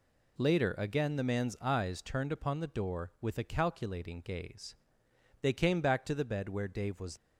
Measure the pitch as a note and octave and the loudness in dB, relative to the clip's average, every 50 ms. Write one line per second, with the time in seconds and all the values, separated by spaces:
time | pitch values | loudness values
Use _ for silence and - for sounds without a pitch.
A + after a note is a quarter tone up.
0 | _ _ _ _ _ _ _ - B2 D3 E3+ E3 B2 F#2 - - G#2 G#2 G2+ D3 | _ _ _ _ _ _ _ 2 4 4 6 6 4 2 2 0 -2 0 2 0
1 | D3+ D3 D3+ C#3+ B2+ B2+ B2 A#2+ B2 B2 G2 - - B2+ C#3 B2 G2+ F#2 F#2 - | 2 2 0 0 2 2 2 2 2 0 -2 -2 0 2 2 2 2 0 -2 -6
2 | - - - C3 C3+ C#3+ D#3 - - C#3+ C#3+ D#3 E3 D3 - A#2+ G2+ F#2 F2+ F2 | -6 -4 -2 -2 0 -2 -4 -2 -2 -2 -2 -2 -4 -4 -2 -2 0 0 0 -2
3 | F2 F2 _ _ - A2+ - - A2+ - - - D#3+ E3+ - - - G2+ F#2 F2 | -4 -6 _ _ -4 -2 -2 -2 -4 -2 2 2 2 2 0 -2 -6 -4 -4 -4
4 | E2+ F2 E2+ F2 - - F#2 E2+ F2 F2+ - - - - - _ _ _ _ _ | -6 -6 -10 -10 -6 -6 -6 -6 -6 -8 -12 -14 -16 -16 -16 _ _ _ _ _
5 | _ _ _ _ _ _ - _ - C3+ C3 - E3+ F3 F3+ F3 C#3+ C#3 C3 B2+ | _ _ _ _ _ _ -12 _ 0 0 2 4 2 4 4 4 4 2 2 2
6 | - - D3+ C#3 C#3+ A#2 A2 G2 G2 G2+ F#2+ G2+ G2+ G2 F#2 G#2+ G2+ G2+ F#2+ - | 0 -4 -2 -2 -2 -2 -2 -4 -2 -2 -2 -4 -4 -2 -2 -2 -2 -2 -2 -4
7 | F#2+ F2 - - _ _ _ | -8 -10 -10 -12 _ _ _